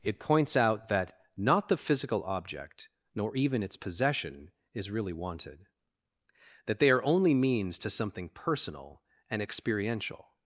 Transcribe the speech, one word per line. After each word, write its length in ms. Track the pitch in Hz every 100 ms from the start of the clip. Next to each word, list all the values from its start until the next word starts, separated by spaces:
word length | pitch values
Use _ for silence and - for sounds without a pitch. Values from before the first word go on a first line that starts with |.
It 160 | - 101
points 360 | - 156 147
out 320 | 139 113 110 -
that 320 | 101 90 _ _ -
not 320 | 104 180 -
the 80 | 175
physical 460 | - 139 - 110
object 680 | 92 95 85 71 73 - - _ _
nor 220 | - 104
even 260 | 131 139 127
its 140 | 95
possession 760 | - 101 85 139 - 76 69 78 _ _
is 160 | 117 95
really 240 | 107 98
wanted; 520 | 82 90 82 73 73 98 _ _ _ _ _ _ _ - -
that 140 | - 107
they 100 | 143
are 140 | 127
only 300 | 131 180 185
means 440 | 131 131 120 95 85
to 100 | 107
something 400 | - 104 - 87
personal 720 | - - 151 - 73 71 76 _ _ _
and 120 | 107
experiential. 920 | 104 - - 107 104 113 - - - _